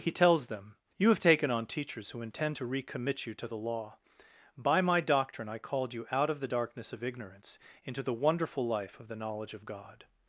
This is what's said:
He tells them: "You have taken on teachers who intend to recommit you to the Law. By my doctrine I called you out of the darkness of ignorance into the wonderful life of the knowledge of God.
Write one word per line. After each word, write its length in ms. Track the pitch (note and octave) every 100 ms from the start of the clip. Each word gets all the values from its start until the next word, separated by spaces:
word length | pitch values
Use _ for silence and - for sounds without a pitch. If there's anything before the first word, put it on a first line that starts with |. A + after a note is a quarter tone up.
He 100 | E3+
tells 360 | - F3 E3 A#2+
them: 300 | G#2 G#2 - _ -
"You 120 | G#3
have 100 | G#3
taken 320 | F3 D#3 C#3
on 160 | A#2 A2+
teachers 420 | - D3 A#2 G#2
who 140 | A#2+
intend 340 | A2+ - D3+ D3
to 80 |
recommit 640 | B2 C3+ B2+ B2+ B2+ C#3 A#2
you 80 |
to 140 | G#2+ A#2
the 100 | A2
Law. 400 | A2+ A#2 G#2+ - _ _ - - - -
By 240 | B2 E3
my 220 | F3+ F3
doctrine 480 | D3+ C#3 C3+ - G#2+
I 80 | A2+
called 360 | - C3+ C3
you 120 | A#2 A2+
out 200 | C3 D3+
of 100 | D3
the 80 |
darkness 480 | C3 B2 A#2 - A2
of 100 | A2
ignorance 540 | A#2+ B2 G2+ F#2+ - - - -
into 180 | - C3
the 100 | B2+
wonderful 540 | A#2 D3 E3+ E3 - A#2
life 320 | A2 G2 -
of 80 | A2+
the 80 |
knowledge 380 | A2 A2 G#2+ A2
of 120 | G#2
God. 380 | A2 G2+ G2+ G#2+ - _